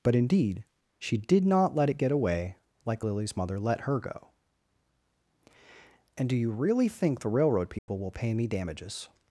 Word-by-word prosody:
But 120 -1 +4
indeed 120 - +2 0.3
she 115 - -1
did 185 - +4
not 190 -3 +4
let 145 -2 +3
it 140 - 0
get 135 -2 +1
away 90 -9 0 0.3
like 110 -1 -3
Lily's 105 0 -3
mother 95 +1 -3
let 115 +3 -1
her 140 -1 -1
go." - - -11 1.9
"And 130 -2 -1
do 130 - +1
you 115 -1 0
really 220 - +2
think 160 - -1
the 110 - -3
railroad 120 - +3
people 100 -1 -8
will 95 -1 -6
pay 115 +5 -4
me 115 +1 0
damages?" 95 -8 -7
115 Hz, 175 wpm, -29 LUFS, 100-145 Hz, 1.9 s, But